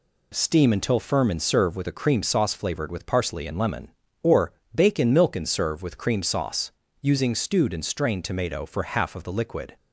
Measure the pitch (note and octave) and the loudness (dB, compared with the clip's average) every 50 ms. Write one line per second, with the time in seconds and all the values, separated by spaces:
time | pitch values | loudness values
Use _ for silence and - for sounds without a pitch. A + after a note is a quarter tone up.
0 | _ _ _ _ _ _ - - - - - D#3+ D3 B2 G#2+ G2 - - B2+ A2 | _ _ _ _ _ _ -6 -6 -2 2 4 6 6 6 4 2 2 0 0 0
1 | - - C#3+ C#3 C3 G#2+ F2 D#2+ - - - A#2+ G2 F2 F2 G2 F2+ F2 - - | 0 0 2 2 2 2 0 0 -2 0 2 4 2 2 0 -4 -8 -8 -8 -2
2 | - D3+ C#3+ G#2+ F2+ - - A2+ G#2+ - - - - F#2 E2 D#2+ D#2 D#2 E2+ E2+ | 0 0 0 2 0 0 0 0 0 0 -2 -4 -4 -4 -4 -4 -6 -6 -6 -10
3 | - - - B2+ - - - E2 D2 D2 D#2 F2+ A2+ G#2+ C#2 A#1+ - - _ _ | -4 0 0 0 0 0 -6 -6 -6 -6 -2 -2 -2 -2 -2 -6 -10 -16 _ _
4 | _ _ _ _ - E3+ D#3+ G#2+ E2+ - _ _ _ _ - B2 F3+ G#3+ G#3 - | _ _ _ _ 2 4 6 6 4 2 _ _ _ _ 0 2 2 2 2 2
5 | C3 A#2 B2+ D#3+ F3+ - - F#2 D#2+ - - - F2+ D#2 D#2 D#2 F#2 F2 - - | 2 4 4 4 4 2 0 -6 -4 -4 -2 0 0 -2 -2 -4 -8 -10 -10 -6
6 | - - A#2 G2+ F2+ - - F#2+ C#2+ G#1 - - - - _ _ _ _ _ _ | -4 -2 -2 -2 -2 -2 -2 -2 -4 -4 -6 -6 -8 -8 _ _ _ _ _ _
7 | - C#3 C#3+ C3 C3+ B2 A2+ - - - G3 F#3+ D3 G2+ F2+ D#2+ - - - - | 0 0 2 2 2 0 0 -2 -4 0 2 2 2 2 0 -4 -6 -6 -4 -2
8 | D3 B2 G#2 F#2 D#2+ - F#2 F2+ F2+ E2+ D2 C#2+ D2+ - - G2+ F2 - - A#2 | -2 -2 -2 -2 -4 -4 -4 -2 -2 -4 -4 -6 -8 -4 -4 -4 -4 -2 0 -2
9 | F#2 - - F2+ - F2+ F2+ A2 A#2 - - D#2+ C2+ - - _ _ _ | -2 -2 -4 -10 -8 -4 -4 -4 -4 -4 -6 -8 -8 -10 -14 _ _ _